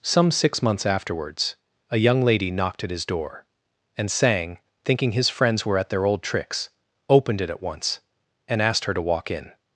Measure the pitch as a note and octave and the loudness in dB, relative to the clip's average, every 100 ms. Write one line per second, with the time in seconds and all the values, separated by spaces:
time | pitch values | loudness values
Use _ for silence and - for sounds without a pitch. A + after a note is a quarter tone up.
0 | - F3 F3 - D3+ - A#2 G2+ G2+ F#2+ | 2 4 4 2 0 0 0 0 0 -2
1 | - E2+ D2+ - - - _ _ _ A#2 | -2 -6 -6 -6 -8 -8 _ _ _ 2
2 | A2+ B2+ B2 A2 F#2+ F#2 F#2 - G2 F2 | 4 4 4 2 0 -2 -2 -4 -8 -6
3 | - F2 D2+ - _ _ _ _ _ - | -4 -4 -6 -12 _ _ _ _ _ -6
4 | G#2 - B2+ G2+ E2+ F2 _ _ - C3 | -4 2 2 2 -4 -12 _ _ -2 0
5 | B2+ G#2+ B2 - A#2+ A2 A2 F#2+ F#2+ G2 | 0 0 -2 2 2 2 0 -2 0 0
6 | G2 G2+ - G#2+ - - - _ _ _ | 0 0 -2 -6 -4 -10 -10 _ _ _
7 | - C#3 C3 G2 F2 E2+ F2+ D#2 - - | 4 4 4 -4 -4 -6 -8 -6 -8 -8
8 | _ _ _ _ - A2+ G#2+ - - F2+ | _ _ _ _ -6 0 0 0 -2 -2
9 | E2+ E2 - E2+ C2+ _ _ | -2 -2 -2 -8 -8 _ _